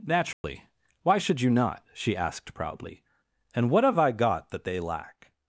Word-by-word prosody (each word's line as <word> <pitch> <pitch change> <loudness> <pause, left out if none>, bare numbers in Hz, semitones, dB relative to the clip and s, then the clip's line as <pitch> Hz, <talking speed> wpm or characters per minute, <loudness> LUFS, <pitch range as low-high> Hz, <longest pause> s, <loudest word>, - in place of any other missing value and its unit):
"Naturally. 170 -2 -2 0.4
Why 200 - +5
should 145 -8 0
you 125 0 +4
not?" 120 0 +1
she - - -2
asked - - -5
proudly. - - -9 0.5
"And 120 0 +2
what 215 +8 +5
have 265 -7 +5
I 155 -5 +5
got 115 +1 0
that - - -10
they 90 -1 -3
lack?" 85 -2 -9
125 Hz, 175 wpm, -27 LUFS, 115-175 Hz, 0.5 s, Why